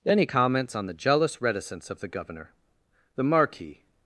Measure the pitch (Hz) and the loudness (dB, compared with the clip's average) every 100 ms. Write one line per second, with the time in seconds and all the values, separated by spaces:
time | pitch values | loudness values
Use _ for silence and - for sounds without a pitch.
0 | - 208 160 131 127 131 127 110 95 80 | 4 2 4 2 2 2 -2 -6 -6 -2
1 | 131 147 156 - 123 98 - 90 - 98 | 2 4 2 0 -2 -2 -6 -12 -10 -10
2 | 95 95 82 82 78 _ _ _ _ _ | -8 -8 -8 -12 -16 _ _ _ _ _
3 | _ - 131 160 147 - 80 71 _ _ | _ -2 2 4 2 -2 -16 -16 _ _